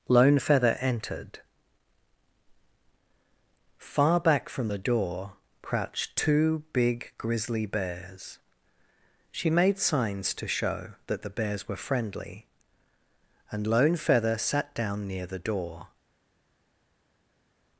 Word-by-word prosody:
Lone 130 +3 +7
Feather 130 -5 +4
entered. 125 -4 -4 2.4
Far 160 +5 +2
back 160 -4 +3
from 120 -5 -3
the 100 -1 -3
door 95 -3 -2 0.3
crouched - - -3
two 155 0 +3
big 120 -1 0
grizzly 115 -1 -2
bears. 95 -2 -6 0.9
She 165 - -1
made 185 +4 +4
signs 105 - +1
to - - -7
show - - -2
that - - -3
the - - -7
bears 105 0 -4
were 100 - -4
friendly, 115 -4 -5 1.0
and 105 0 -4
Lone 130 +10 +4
Feather 115 -7 +3
sat 145 +5 -1
down 105 -3 -3
near 95 -1 -5
the 95 +1 -7
door. 85 -4 -5
115 Hz, 105 wpm, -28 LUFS, 100-145 Hz, 2.4 s, Lone